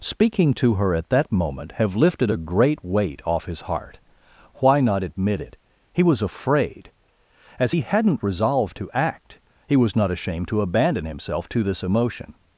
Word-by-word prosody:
Speaking 205 - +2
to 120 -2 +3
her 95 -3 +1
at 80 +1 -4
that 135 +4 +2
moment 75 - -3
have 105 -4 -1
lifted 130 -3 +3
a - - 0
great 100 - +1
weight 90 -5 -2
off 85 -1 -1
his 85 -5 -8
heart. - - -7 0.6
Why 135 +1 +5
not 100 -6 +2
admit 95 +2 -2
it? - - -12 0.4
he 175 - +2
was 165 -11 +3
afraid. 100 - -1 0.7
As 125 +5 +1
he 170 -1 +1
hadn't 200 - +1
resolved 100 -3 0
to - - -9
act, - - -3 0.3
he 145 - +1
was 120 -5 +3
not 100 -4 +2
ashamed 90 -1 -5
to 105 -1 0
abandon 90 -5 +1
himself 75 -3 -6
to 115 -3 -1
this 95 -3 -3
emotion. 110 +5 -1
105 Hz, 175 wpm, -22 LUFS, 90-130 Hz, 0.7 s, Why